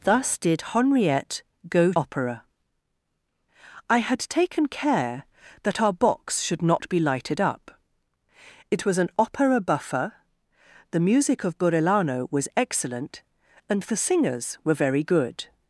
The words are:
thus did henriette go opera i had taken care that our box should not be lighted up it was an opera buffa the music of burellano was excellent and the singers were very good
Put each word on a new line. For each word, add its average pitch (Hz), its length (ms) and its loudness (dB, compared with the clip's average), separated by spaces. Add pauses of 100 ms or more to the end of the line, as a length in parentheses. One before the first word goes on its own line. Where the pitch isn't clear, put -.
thus 233 360 2
did 165 220 0 (120)
henriette 233 680 2 (260)
go 175 260 4
opera 123 500 -4 (1400)
i 240 100 4
had 240 200 0
taken 320 480 0
care 139 580 -2 (380)
that - 180 -2
our 214 120 2
box - 480 0
should - 220 -4
not 165 260 2
be 180 100 0
lighted 147 400 -2
up 170 320 -4 (1000)
it 202 140 -2
was 190 120 0
an 180 220 0
opera 254 420 0
buffa 156 520 -4 (800)
the 170 80 0
music 247 420 2
of 175 160 -4
burellano 165 720 2
was 139 260 -2
excellent 135 680 -4 (460)
and 202 140 -2
the 220 140 -4
singers 180 680 -2
were 156 100 2
very 143 280 0
good 160 440 -2 (240)